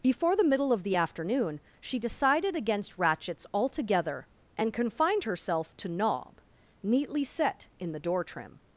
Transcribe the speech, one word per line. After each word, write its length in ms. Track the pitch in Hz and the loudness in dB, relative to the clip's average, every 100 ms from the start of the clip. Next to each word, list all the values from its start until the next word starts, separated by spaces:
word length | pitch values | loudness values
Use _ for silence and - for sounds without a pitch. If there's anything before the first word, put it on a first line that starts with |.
Before 340 | 254 254 330 | 2 2 2
the 80 | 381 | 4
middle 300 | 339 269 277 | 4 4 2
of 100 | 220 | 0
the 140 | 185 180 | 2 0
afternoon 640 | 165 - 165 269 185 151 _ _ | 0 -2 -2 0 0 -4 _ _
she 180 | - 247 | -6 -4
decided 580 | 233 - 269 302 392 320 | -4 0 2 2 0 -2
against 420 | 214 208 202 - | 0 -2 -4 0
ratchets 480 | 170 156 - 165 - | 2 2 -4 -8 -4
altogether, 760 | 202 262 - 214 185 160 135 - _ _ - | -2 -2 -2 0 2 2 -6 -10 _ _ -4
and 180 | 220 | -2
confined 500 | 226 240 - 320 427 | 0 -4 2 2 2
herself 520 | 233 180 - 165 160 - | -2 -4 -2 -2 -4 -8
to 100 | 180 | -6
knob, 520 | 170 214 127 - - _ _ _ _ | -2 0 -2 -6 -20 _ _ _ _
neatly 420 | 196 254 285 294 | 0 0 0 -2
set 440 | 285 - 285 - - _ | -2 0 0 0 -16 _
in 120 | 175 | -6
the 80 | 156 | -4
door 240 | 170 180 | -2 -2
trim. 360 | 170 - 95 104 _ | -2 -10 -14 -18 _